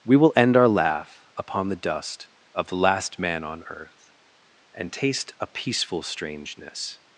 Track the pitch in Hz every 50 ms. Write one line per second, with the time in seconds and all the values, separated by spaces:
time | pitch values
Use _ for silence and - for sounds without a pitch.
0 | _ 113 131 143 156 160 - 123 120 127 123 127 123 117 107 92 80 80 78 76
1 | 78 - - - _ _ _ - - - - 98 95 98 95 87 - 90 78 76
2 | - - - - - _ _ _ _ _ _ 92 85 - 92 90 92 95 95 95
3 | - - - - 90 87 85 80 80 78 80 82 80 - 80 78 78 - _ _
4 | _ _ _ _ _ _ _ _ _ _ _ _ _ _ - - 95 92 - -
5 | - 135 131 - - - - _ - - _ - - 127 113 - - - 95 82
6 | 76 - - - 87 78 76 73 73 - - - 76 71 - - - - - _
7 | _ _ _